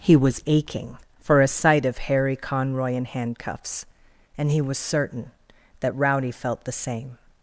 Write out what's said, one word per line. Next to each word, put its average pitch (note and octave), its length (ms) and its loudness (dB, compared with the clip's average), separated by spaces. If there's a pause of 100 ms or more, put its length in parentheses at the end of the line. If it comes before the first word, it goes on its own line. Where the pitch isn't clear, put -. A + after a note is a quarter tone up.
He E3 120 8
was C3 320 2
aching D3 500 -2 (240)
for C#3+ 200 4
a C3+ 80 6
sight D3+ 360 4
of B2+ 140 -2
Harry C3+ 380 0
Conroy C3 580 -2
in B2+ 100 -2
handcuffs, - 800 -8 (520)
and D3 120 0
he D3+ 120 2
was C3+ 180 -2
certain - 540 -4 (480)
that B2+ 160 -2
Rowdy C#3 340 0
felt - 340 -6
the B2+ 60 -6
same. B2 460 -10 (260)